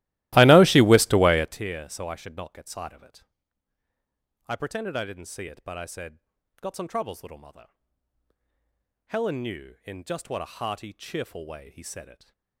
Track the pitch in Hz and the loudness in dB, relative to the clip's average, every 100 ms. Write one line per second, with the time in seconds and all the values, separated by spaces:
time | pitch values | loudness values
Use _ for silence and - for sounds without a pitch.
0 | _ _ _ - 127 160 190 151 110 113 | _ _ _ 6 10 10 8 6 8 6
1 | - 101 90 82 78 - 101 82 76 - | 6 4 4 4 -2 -8 -12 -12 -14 -14
2 | 85 82 - 80 85 - - 95 82 - | -12 -12 -16 -16 -18 -18 -18 -14 -14 -16
3 | - _ _ _ _ _ _ _ _ _ | -20 _ _ _ _ _ _ _ _ _
4 | _ _ _ _ - 117 143 220 214 131 | _ _ _ _ -12 -10 -8 -10 -8 -10
5 | 101 92 85 - 87 - - 87 85 - | -10 -14 -18 -16 -16 -16 -16 -14 -14 -14
6 | 85 78 _ _ _ _ 190 - 175 233 | -18 _ _ _ _ _ -16 -14 -10 -10
7 | 123 87 85 76 73 - _ _ _ _ | -10 -14 -18 -20 -20 -20 _ _ _ _
8 | _ _ _ _ _ _ _ _ _ _ | _ _ _ _ _ _ _ _ _ _
9 | _ 220 226 135 120 85 67 62 - 95 | _ -6 -6 -6 -8 -10 -16 -20 -16 -16
10 | 90 170 - 113 80 - 113 104 107 - | -14 -14 -10 -10 -10 -10 -10 -8 -14 -18
11 | - 165 127 90 78 76 65 - 85 98 | -12 -12 -10 -14 -16 -16 -18 -20 -18 -18
12 | - 62 _ _ _ _ | -20 -20 _ _ _ _